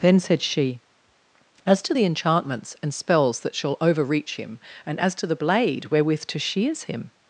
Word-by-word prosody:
Then 180 +2 +7
said 180 -3 +1
she, 130 -5 0 0.8
'As 195 0 +5
to - - 0
the 255 -10 +3
enchantments 160 - 0
and 150 -2 -4
spells 140 -7 +2
that - - -5
shall 140 -3 -2
overreach 150 -3 +1
him, 110 - -11 0.3
and 150 +1 -6
as 180 +1 +2
to - - -4
the 160 - 0
blade 160 +10 +1
wherewith 155 0 +1
to 155 - -5
shears 235 - -1
him?' - - -9
160 Hz, 180 wpm, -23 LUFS, 150-185 Hz, 0.8 s, Then